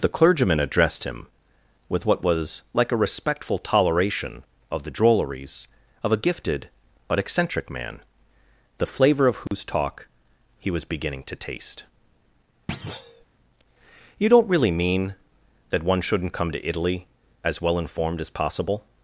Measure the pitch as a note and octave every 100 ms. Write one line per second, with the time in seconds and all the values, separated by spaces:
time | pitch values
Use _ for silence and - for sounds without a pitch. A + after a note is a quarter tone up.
0 | - - E3 D#3+ G#2+ D#2 D2 F2 D#2+ -
1 | - A#1 - _ _ _ _ _ _ F2+
2 | G#2+ G2 F2+ E2+ D#2 - _ B2 A#2+ A#2
3 | G#2 - - D3 - G2 - A2 F2+ E2
4 | G2+ - B1+ A1+ - _ _ D#2 D2 C2+
5 | A2+ A2 C#2+ C2 C#2 - - _ _ _
6 | A2 G#2+ E3 F3 - D2 - _ _ _
7 | _ E2+ - - F3 - - C2 A1+ A1+
8 | _ _ _ _ _ _ _ _ - -
9 | C#3 C#3+ C3+ A2 - G2+ - - C#2 -
10 | - _ _ _ _ _ G2+ E2+ - D#2+
11 | D2+ C2+ - - - B1+ - - - _
12 | _ _ _ _ _ _ - - - -
13 | - - _ _ _ _ _ _ _ -
14 | - _ G#3+ A#3+ G3+ F3 A2+ E2+ F2 F#2
15 | F#2+ G2 _ _ _ _ _ F#2 E2+ F#2
16 | - G2+ F2+ - E2+ C#2 E2 E2 F2+ F2+
17 | - _ _ _ E2+ D#2+ E2+ F2 D#2+ -
18 | E2 E2+ D#2 - D2+ - F2+ G#2 _ _